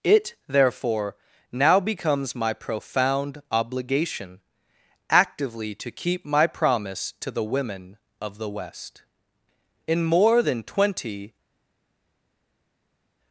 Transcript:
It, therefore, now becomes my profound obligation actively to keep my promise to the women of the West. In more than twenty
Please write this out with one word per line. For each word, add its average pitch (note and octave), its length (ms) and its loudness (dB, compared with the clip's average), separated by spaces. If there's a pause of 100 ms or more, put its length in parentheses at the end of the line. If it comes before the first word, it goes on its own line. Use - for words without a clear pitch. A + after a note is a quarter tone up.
It, G#3 320 4 (120)
therefore, A#2+ 680 2 (360)
now D3+ 280 4
becomes D#3+ 560 -2
my A2+ 180 -2
profound C3+ 960 -2
obligation A#2+ 880 -2 (680)
actively A#2 640 0
to - 180 -8
keep F3 340 -4
my D3+ 220 4
promise A2 760 -2
to C#3 100 -6
the A2+ 120 -4
women G#2+ 540 -6 (240)
of G#2 180 -10
the G#2+ 100 -6
West. G2 540 -12 (840)
In E3 160 0
more G#3 400 4
than C3 220 -2
twenty A2+ 720 -2 (2000)